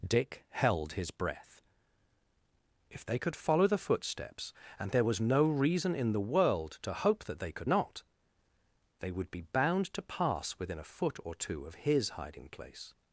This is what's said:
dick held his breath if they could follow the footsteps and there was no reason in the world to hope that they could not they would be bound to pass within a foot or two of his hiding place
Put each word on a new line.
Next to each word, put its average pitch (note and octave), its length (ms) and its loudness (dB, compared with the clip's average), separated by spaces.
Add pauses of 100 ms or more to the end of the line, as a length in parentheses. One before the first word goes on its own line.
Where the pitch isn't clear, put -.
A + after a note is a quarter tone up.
dick - 440 0
held E2 440 2
his F2+ 180 -4
breath - 500 -4 (1300)
if - 160 -14
they B2 140 -2
could - 160 -4
follow E3 320 4
the G3 100 2
footsteps - 720 -2 (280)
and G2+ 120 -4
there B2 120 4
was G#2+ 180 2
no B2+ 240 4
reason D#3 500 2
in A#2+ 160 2
the G#2 100 2
world G#2+ 600 2
to G2 100 -4
hope G#3 340 0
that D#2+ 140 -6
they E2+ 120 -4
could - 180 -4
not - 360 0 (960)
they F#2 120 -4
would F2+ 180 -4
be F2 120 -8
bound E3 500 0
to - 100 -6
pass - 560 -2
within F2 200 -6
a D#2 60 -12
foot - 380 -4
or E2 100 -10
two D2 320 -6
of D#2+ 220 -8
his D3 240 2
hiding D2 380 -12
place - 460 -16 (180)